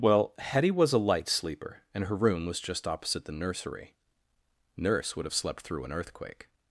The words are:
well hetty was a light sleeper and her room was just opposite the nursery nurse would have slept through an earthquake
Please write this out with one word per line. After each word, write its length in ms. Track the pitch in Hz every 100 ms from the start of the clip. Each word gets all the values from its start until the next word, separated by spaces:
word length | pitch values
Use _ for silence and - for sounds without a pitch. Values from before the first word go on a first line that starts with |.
well 320 | 110 104 - -
hetty 320 | - 135 175
was 220 | 180 156
a 40 | 131
light 320 | 101 87 -
sleeper 540 | - 82 76 - - _
and 120 | 101
her 100 | 92
room 320 | 101 113 87 85
was 120 | 87
just 280 | - 90 -
opposite 380 | 80 - 85
the 60 | -
nursery 640 | 76 87 90 - - - _ _ _ _ _ _ _ _
nurse 400 | - 87 98 -
would 120 | - 78
have 60 |
slept 280 | - 85 76
through 240 | - 78
an 60 | 65
earthquake 560 | 78 87 - - - - _ _